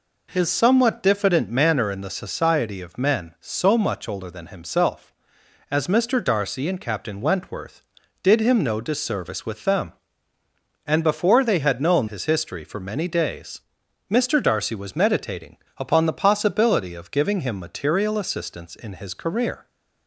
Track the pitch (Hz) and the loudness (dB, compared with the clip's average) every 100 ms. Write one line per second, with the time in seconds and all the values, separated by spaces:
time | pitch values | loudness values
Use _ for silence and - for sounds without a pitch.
0 | _ _ _ 180 175 - 240 262 247 - | _ _ _ -2 -2 2 4 6 4 2
1 | 190 202 196 175 98 120 160 147 107 98 | 0 2 4 2 2 2 2 2 0 -2
2 | 98 - - - 165 160 110 95 87 - | -6 -8 -8 -2 2 2 0 -6 -8 -2
3 | 139 120 85 _ - - 190 233 175 101 | 0 0 -4 _ -10 0 2 4 2 -2
4 | - 101 92 82 82 90 82 175 165 - | -4 -6 -8 -10 -12 -14 -4 0 0 -2
5 | _ _ _ _ _ _ _ 143 139 208 | _ _ _ _ _ _ _ -4 2 0
6 | - 254 156 107 101 - 151 185 - 110 | 2 0 2 0 -2 -4 -4 -4 -4 -6
7 | - 98 131 185 - 85 73 - _ _ | -6 -4 0 0 -2 -10 -10 -18 _ _
8 | _ _ 185 220 226 240 131 110 117 151 | _ _ 2 4 4 2 2 0 -2 -6
9 | - 101 87 85 - 107 - 196 90 _ | -4 -4 -4 -8 -8 -4 0 0 -2 _
10 | _ _ _ _ _ _ _ _ - 160 | _ _ _ _ _ _ _ _ 0 2
11 | 160 147 175 240 240 180 139 123 156 175 | 2 2 4 4 4 2 2 2 2 2
12 | 107 107 - 156 - 87 78 104 92 120 | 2 -4 -2 -2 -2 -10 -8 -10 -6 -6
13 | 175 170 143 76 - - _ _ _ _ | -2 -2 -2 -4 -12 -20 _ _ _ _
14 | _ - - 294 135 110 - 107 98 151 | _ 0 2 2 2 2 -2 -6 -6 0
15 | 214 208 - 90 78 - _ - 135 160 | 0 0 -4 -8 -10 -20 _ -10 0 2
16 | 160 160 196 208 208 196 233 156 92 85 | 2 2 2 4 0 2 2 2 0 -10
17 | 85 139 151 208 131 101 87 - 143 180 | -4 0 0 0 -2 -4 -8 -4 -2 0
18 | 214 214 190 101 - 87 85 - 113 92 | 0 -2 -4 -6 -8 -12 -14 -12 -12 -8
19 | 98 - 165 202 247 - _ _ _ _ | -10 -6 -4 -2 -2 -4 _ _ _ _